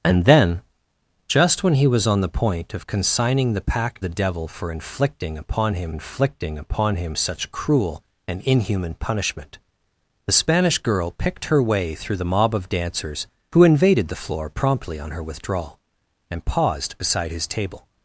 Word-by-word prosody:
And 90 -1 +4
then, 95 - +7 0.7
just 180 +3 +4
when 180 -5 +4
he 140 +1 +5
was 120 -5 +2
on 100 -2 +3
the 90 -3 -4
point 90 -8 -2
of - - -9
consigning 120 +5 +1
the 100 - -3
Pack 115 +2 -3
the 95 -2 -5
devil 85 -3 -3
for 85 +2 -8
inflicting 80 - -4
upon 110 +7 -2
him 85 -3 -6
inflicting 80 - -4
upon 105 +7 -2
him 85 -3 -6
such - - -2
cruel - - -1 0.2
and 90 +1 -6
inhuman 100 -10 0
punishment, 105 0 -4 0.7
the - - -1
Spanish 170 0 +5
girl 95 -8 -1
picked 180 - -5
her 150 -3 +4
way 100 -9 0
through 105 +6 -5
the 90 -1 -4
mob 110 +4 +3
of 95 -3 -4
dancers 85 -5 -4 0.3
who 175 +1 +9
invaded 170 - +5
the - - -7
floor 80 -1 -7
promptly 100 - -2
on 75 +1 -10
her 80 +2 -8
withdrawal, 80 -1 -7 0.5
and - - -8
paused - - -1
beside 85 -1 0
his 85 -1 -3
table. 100 +1 -7
95 Hz, 170 wpm, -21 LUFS, 85-125 Hz, 0.7 s, who